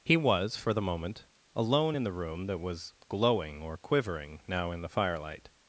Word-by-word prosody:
He 165 - +8
was, 110 - +3
for 110 - 0
the 110 - 0
moment, 85 -3 -4 0.3
alone 145 +7 +3
in 135 - 0
the 100 - -1
room 90 +1 -5
that 95 -3 -3
was 85 -1 -7
glowing 100 -9 +2
or 80 +1 -8
quivering 85 - -1
now 90 -2 -1
in 85 0 -7
the 85 - -6
firelight. 85 -7 -2
90 Hz, 190 wpm, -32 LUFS, 85-115 Hz, 0.3 s, He